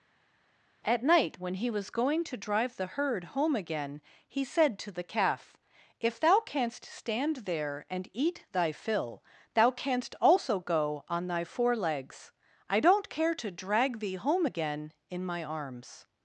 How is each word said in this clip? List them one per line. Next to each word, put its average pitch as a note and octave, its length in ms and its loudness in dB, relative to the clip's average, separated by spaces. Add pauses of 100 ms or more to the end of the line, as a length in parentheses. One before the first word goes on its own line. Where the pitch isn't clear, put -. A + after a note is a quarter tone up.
(840)
At A3+ 160 2
night C4 380 4
when F3+ 160 -4
he G#3+ 140 -2
was G#3 200 -4
going D4+ 360 0
to - 100 -6
drive G#3+ 400 -2
the F#3 120 -4
herd B3+ 360 -2
home C#4+ 320 0
again, D3+ 460 -4 (260)
he C4+ 160 -4
said C4+ 360 2
to - 120 -10
the F3 120 -6
calf, F3 520 -2 (460)
"If A#3 180 -2
thou F4+ 220 6
canst B3 420 -4
stand C4+ 540 -4
there D3+ 520 -4
and F#3 220 -4
eat D#4 400 -2
thy E3+ 220 0
fill, C#3 500 -4 (300)
thou A#3+ 180 6
canst B3+ 480 -4
also A3+ 400 6
go D3+ 480 0
on E3+ 200 -2
thy F3 180 -2
four A#3+ 320 2
legs; D3+ 560 -4 (360)
I G#3 120 4
don't F#4+ 260 4
care D#4+ 280 0
to A3+ 160 -8
drag G#3+ 480 0
thee G3 160 -4
home D4 300 0
again D3+ 500 -2 (180)
in F3+ 140 -4
my F3 200 -4
arms." C3+ 600 -8 (180)